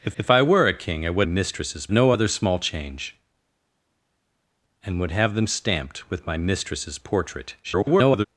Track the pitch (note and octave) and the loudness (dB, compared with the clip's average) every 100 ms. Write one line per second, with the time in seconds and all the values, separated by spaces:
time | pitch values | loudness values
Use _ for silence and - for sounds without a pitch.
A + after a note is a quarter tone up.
0 | - - A2 B2+ C#3+ G3 A#2 F2 - D#2+ | -6 -6 4 4 6 4 4 0 -6 -4
1 | E2 F2+ E2 F2+ - - E2 - - G#2+ | -2 0 2 0 -2 -4 -8 -8 0 4
2 | C3 A#2 G#2+ - G2+ F2+ - E2 D2 C2+ | 4 4 0 0 0 0 -2 -6 -8 -10
3 | - _ _ _ _ _ _ _ _ _ | -14 _ _ _ _ _ _ _ _ _
4 | _ _ _ _ _ _ _ _ G#2 F2 | _ _ _ _ _ _ _ _ -6 -4
5 | F2+ F#2+ A2 G#2+ A2 - - E2+ C2+ - | -2 0 0 0 -2 -2 -2 -2 -4 -14
6 | - F2+ - D#2+ F2 F#2+ - D2+ - D2 | -8 -8 -4 -2 0 -2 -4 -8 -8 -14
7 | - G2 E2+ - - - - F#2 A#2+ F3 | -4 -4 -2 -10 -14 -16 -4 -2 2 4
8 | C3 B2+ G#2 | 4 4 0